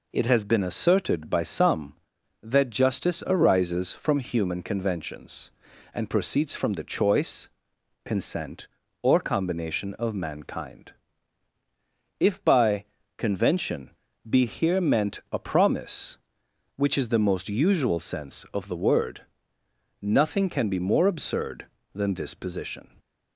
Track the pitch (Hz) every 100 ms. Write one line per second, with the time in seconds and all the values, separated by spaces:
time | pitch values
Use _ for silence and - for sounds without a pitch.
0 | _ 120 117 120 104 110 92 - - 190
1 | - 87 76 87 85 - 180 92 71 -
2 | _ _ _ _ 113 135 131 107 127 -
3 | 175 175 - 185 123 95 87 87 92 -
4 | - 143 123 117 92 90 - 101 95 87
5 | - - 67 - - _ - - - -
6 | 113 107 - 143 151 - 123 90 - -
7 | 101 110 165 - - _ _ _ _ _
8 | - 101 - 85 76 85 - _ _ _
9 | 127 170 - 110 92 85 80 - 98 -
10 | 117 104 82 76 73 - 71 53 - _
11 | _ _ _ _ _ _ _ _ _ _
12 | _ _ 190 - - 131 113 104 - _
13 | _ - 113 95 117 175 - 76 65 _
14 | _ _ 110 127 120 - 160 185 170 117
15 | 101 - _ 110 - 165 196 92 60 -
16 | - - _ _ _ _ _ - 139 -
17 | 117 113 104 95 - 104 175 185 123 85
18 | - 82 71 - - 101 95 85 101 139
19 | 64 62 - _ _ _ _ _ _ _
20 | 101 113 156 202 196 - 107 95 90 120
21 | 190 165 - 98 69 64 - _ _ 101
22 | 101 87 73 - 90 87 - - - -
23 | _ _ _